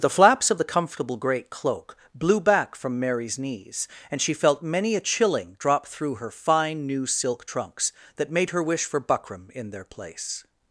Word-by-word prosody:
The - - +4
flaps 205 +8 +8
of 220 - +1
the 160 - -2
comfortable 165 -7 -2
great 130 -2 -2
cloak - - -5 0.2
blew 195 +6 +3
back 205 -1 +4
from 125 -2 -5
Mary's 120 -4 -2
knees, 130 -7 -6 0.2
and 145 -2 -4
she 155 - +3
felt 150 -1 +3
many 185 +7 0
a 195 - 0
chilling 95 - +1
drop 145 0 +2
through 145 -3 -5
her 115 -1 -9
fine 155 -2 +1
new 135 -1 -3
silk 125 -1 -1
trunks - - -2 0.2
that 150 0 -3
made 175 +1 +1
her 175 0 0
wish 165 0 0
for 145 - -2
buckram 95 -6 -3
in 120 -5 -10
their 100 -2 -12
place. - - -9
145 Hz, 190 wpm, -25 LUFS, 125-170 Hz, 0.2 s, flaps